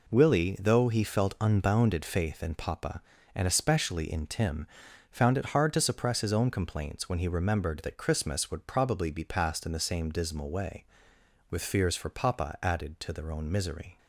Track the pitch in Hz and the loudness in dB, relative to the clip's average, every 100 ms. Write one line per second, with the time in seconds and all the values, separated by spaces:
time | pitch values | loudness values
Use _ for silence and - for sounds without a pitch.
0 | - 113 156 101 87 98 101 117 123 113 | 2 6 6 6 2 0 4 4 4 2
1 | 104 - 98 - 107 104 98 107 117 82 | 0 0 0 2 2 4 4 4 4 2
2 | - 95 80 - 82 78 - 80 - - | -2 -2 -2 -4 -8 -4 -4 -4 -6 -10
3 | _ _ _ - 92 - - 160 - 87 | _ _ _ -2 0 2 2 2 0 -4
4 | 78 82 76 - 104 76 76 - - - | -4 -4 -4 -2 0 -2 -10 -16 -20 -20
5 | _ - 120 131 - 143 151 - - - | _ 2 4 4 0 2 2 2 -2 0
6 | 120 120 107 107 123 - 82 - 73 - | -2 -2 0 2 2 0 -4 -4 -8 -8
7 | - 87 90 85 92 107 85 76 - - | -4 -2 0 0 2 0 0 -4 -8 -6
8 | - 156 - 69 - 85 - 127 131 90 | -2 0 -2 -4 -6 -8 -4 -2 0 0
9 | 82 80 78 98 82 - - 80 - 87 | -2 -4 -4 -2 -2 -2 -6 -4 -4 -2
10 | 80 80 80 78 73 87 92 - _ _ | -2 -2 -4 -6 -6 -4 -6 -10 _ _
11 | - _ _ _ _ 85 - 101 90 - | -20 _ _ _ _ -8 -2 2 2 0
12 | 80 - 127 - 73 - 92 85 76 78 | -8 -2 -2 0 -6 -2 -2 -2 -6 -10
13 | - 80 78 78 78 101 90 78 90 - | -10 -8 -6 -4 -2 -2 -2 -8 -14 -18